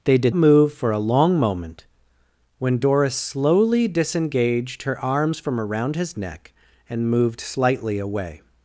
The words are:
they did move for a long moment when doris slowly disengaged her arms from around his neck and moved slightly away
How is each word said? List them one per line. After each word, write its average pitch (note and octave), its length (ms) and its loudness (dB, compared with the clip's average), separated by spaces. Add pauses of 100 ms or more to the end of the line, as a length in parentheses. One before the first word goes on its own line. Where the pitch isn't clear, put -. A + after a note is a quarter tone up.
they C3+ 140 4
did B2 180 2
move D3+ 380 6
for A#2+ 180 -2
a G#2+ 80 0
long C#3 400 2
moment F2+ 460 -4 (720)
when B2+ 200 0
doris C#3 360 2
slowly G#3+ 720 0
disengaged C3+ 960 -2
her C3+ 200 -4
arms D3 360 -2
from B2 220 -4
around A2 340 -4
his E3+ 220 -6
neck F#2+ 340 -10 (380)
and A#2 220 -2
moved A#2+ 300 2
slightly B2 580 -2
away G2 440 -6 (220)